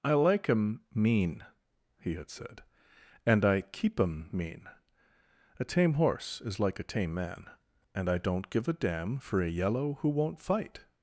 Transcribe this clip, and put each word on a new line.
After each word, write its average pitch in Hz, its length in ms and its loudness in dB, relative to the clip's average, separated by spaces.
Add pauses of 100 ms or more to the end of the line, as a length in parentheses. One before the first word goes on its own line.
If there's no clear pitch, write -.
"I 147 100 2
like 175 360 4
'em 110 320 2 (120)
mean," 107 520 2 (540)
he 85 160 -4
had 85 140 -12
said, - 340 -16 (640)
"and 107 200 4
I 98 160 6
keep - 380 -4
'em 80 320 0
mean. 85 360 -6 (920)
A 127 60 -4
tame 175 280 2
horse - 480 0
is 101 180 -6
like 101 200 0
a - 40 -8
tame 90 300 -4
man, 87 360 -6 (440)
and 92 160 -2
I 90 80 2
don't 92 320 -2
give 117 180 0
a 165 60 -2
damn 92 460 -2
for 104 240 -2
a 85 80 0
yellow 113 460 -2
who 151 140 -2
won't 151 300 -2
fight!" - 460 -6 (180)